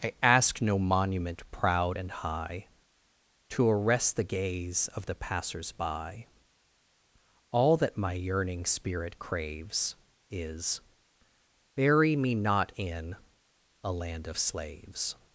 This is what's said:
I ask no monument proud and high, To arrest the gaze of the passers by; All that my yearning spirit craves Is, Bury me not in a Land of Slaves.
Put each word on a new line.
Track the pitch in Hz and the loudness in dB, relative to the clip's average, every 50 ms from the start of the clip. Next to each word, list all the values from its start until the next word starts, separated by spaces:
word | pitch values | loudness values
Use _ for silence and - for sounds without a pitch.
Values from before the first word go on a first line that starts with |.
| - | -6
I | 110 - _ - | -6 -4 _ 6
ask | 123 123 127 123 - - - 113 | 6 8 8 8 4 4 4 2
no | 107 101 98 | 2 4 4
monument | 95 92 92 95 98 95 95 92 87 87 85 - - - | 4 4 4 4 4 2 0 -2 -2 -4 -6 -10 -12 -16
proud | - - - 92 87 87 87 90 92 | -4 0 2 4 4 4 2 0 0
and | 90 92 90 | -4 -6 -8
high, | - - - 82 80 80 82 82 87 95 - - _ _ _ _ _ _ _ _ _ _ _ _ _ _ _ _ | -10 -6 -4 -4 -4 -4 -6 -6 -8 -10 -12 -14 _ _ _ _ _ _ _ _ _ _ _ _ _ _ _ _
To | - - 123 | 0 2 4
arrest | 113 107 104 104 110 120 123 - - - | 4 4 4 4 2 2 4 2 0 0
the | - 104 - | 0 -2 -2
gaze | 101 95 95 95 90 90 87 90 87 - - - - | -2 -2 -2 -2 -4 -4 -6 -4 -2 -2 -2 -2 -4
of | - 98 | -8 -6
the | - - | -6 -6
passers | - - - 95 87 - - - 85 80 - | -8 -6 -4 -4 -4 -4 -6 -8 -6 -8 -8
by; | - - 85 82 78 80 80 82 95 113 120 _ _ _ _ _ _ _ _ _ _ _ _ _ _ _ _ _ _ _ _ _ _ _ _ _ | -6 -4 -4 -4 -4 -4 -8 -8 -12 -14 -16 _ _ _ _ _ _ _ _ _ _ _ _ _ _ _ _ _ _ _ _ _ _ _ _ _
All | - 120 127 151 165 | 0 2 4 4 4
that | 156 151 - - | 4 2 -2 -2
my | 107 101 92 90 | -4 -4 -2 -4
yearning | 90 90 92 95 98 95 92 90 87 87 | -4 -4 -2 0 0 0 -2 -4 -4 -2
spirit | - - - - 98 90 85 85 87 - | -2 -2 -2 -2 -4 -4 -4 -4 -6 -8
craves | _ - - 92 85 80 76 76 78 82 104 - - - - - _ _ _ _ _ _ _ | _ -8 -6 -4 -4 -4 -6 -8 -10 -10 -6 -4 -2 -2 -4 -6 _ _ _ _ _ _ _
Is, | 104 90 82 80 80 82 - - - - _ _ _ _ _ _ _ _ _ _ _ _ _ _ _ _ _ _ _ | -8 -8 -6 -6 -8 -6 -4 -4 -4 -4 _ _ _ _ _ _ _ _ _ _ _ _ _ _ _ _ _ _ _
Bury | 135 135 143 151 156 156 160 151 | 2 4 6 6 6 6 4 4
me | 143 131 127 120 | 2 2 2 2
not | 107 104 107 101 101 92 - - | 2 2 2 4 2 2 0 -4
in | - 98 87 82 85 80 82 92 - - _ _ _ _ _ _ _ _ _ _ _ | -6 -6 -6 -6 -6 -8 -8 -10 -12 -16 _ _ _ _ _ _ _ _ _ _ _
a | - 98 | -6 -4
Land | 92 87 87 85 82 82 78 | -4 -4 -4 -6 -8 -8 -8
of | 82 80 | -8 -4
Slaves. | - - - - 85 78 78 78 - - - - - - - - _ _ _ | -2 -2 -2 -2 -4 -8 -8 -12 -16 -18 -14 -8 -6 -6 -6 -6 _ _ _